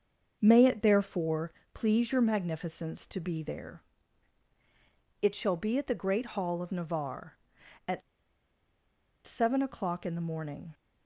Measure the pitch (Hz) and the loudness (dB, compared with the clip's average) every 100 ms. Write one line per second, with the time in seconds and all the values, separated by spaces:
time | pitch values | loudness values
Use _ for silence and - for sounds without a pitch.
0 | _ _ _ _ 208 233 254 226 214 202 | _ _ _ _ 8 8 8 6 4 4
1 | 196 180 160 156 165 _ _ - 220 220 | 2 -4 -2 -2 -4 _ _ -2 2 2
2 | 240 262 226 214 175 160 165 - 160 160 | 2 2 2 2 -2 -4 -6 -6 -8 -8
3 | - 180 170 160 151 147 - 165 _ _ | -8 -6 -4 -4 -6 -8 -12 -16 _ _
4 | _ _ _ _ _ _ _ _ _ _ | _ _ _ _ _ _ _ _ _ _
5 | _ _ 202 - 208 175 214 254 285 202 | _ _ -2 0 -2 0 0 -2 -2 -2
6 | 190 196 247 - 180 175 175 175 160 165 | 0 -2 -2 -4 -4 -4 -4 -6 -4 -4
7 | 143 127 165 _ _ _ - - - - | -4 -8 -14 _ _ _ -20 -14 -6 -6
8 | _ _ _ _ _ _ _ _ _ _ | _ _ _ _ _ _ _ _ _ _
9 | _ _ - - 233 269 269 - 185 175 | _ _ -16 -2 0 0 -2 -4 -4 -4
10 | 185 170 165 160 156 143 170 - _ _ | -6 -4 -4 -6 -8 -10 -14 -18 _ _